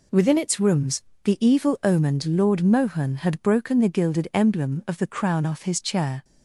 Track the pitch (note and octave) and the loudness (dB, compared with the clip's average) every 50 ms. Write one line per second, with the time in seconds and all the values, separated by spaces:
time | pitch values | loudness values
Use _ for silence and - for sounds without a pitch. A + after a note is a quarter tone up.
0 | _ _ - F#3+ F#3 B3 D4 D#4+ D#4+ - - - G3 G#3 F3+ D3 C3+ C3 C3+ - | _ _ 2 2 4 4 2 2 0 -2 -2 0 2 2 2 2 0 -2 -6 -8
1 | _ - - _ _ G#3 G3 _ A3+ A#3 C4 C#4+ - C#4+ C#4 - - G3+ F3+ E3 | _ -18 -20 _ _ -2 0 _ 4 2 2 4 2 -2 -2 0 0 0 2 2
2 | D3+ C#3+ C#3 C#3+ C#3 D#3 D#3+ F3+ G3 G#3 G3+ E3+ F3 F#3+ G#3+ C4 C4+ G#3+ E3 E3 | 2 0 0 -2 -2 -2 0 0 2 0 0 2 2 2 2 2 2 -2 -2 -4
3 | C#3+ C3+ C3+ C3+ - F3+ D#3+ - - G3+ G#3 A#3 - - C4 B3 A3+ G3+ - G3 | -4 -4 -4 -2 -4 -4 -4 -2 0 0 0 0 0 0 0 2 2 2 0 0
4 | F3 E3 D#3 E3 D#3 - - G3 G#3+ A3 G3+ F3+ C#3+ C3+ C3+ E3 - - D#3+ - | -2 0 0 -2 -4 -2 0 2 2 2 2 0 -2 -2 -4 -6 -6 -8 -6 -6
5 | F#3+ - - - - F#3 E3+ D#3+ D#3 D#3+ D#3 - - F#3+ F3 - _ - - F#3+ | -6 -6 -4 -4 -4 -2 -2 -2 -2 -4 -6 -6 -6 -6 -6 -6 _ -4 -4 -4
6 | D#3+ C3+ C3 C3+ _ _ _ _ | -4 -4 -6 -10 _ _ _ _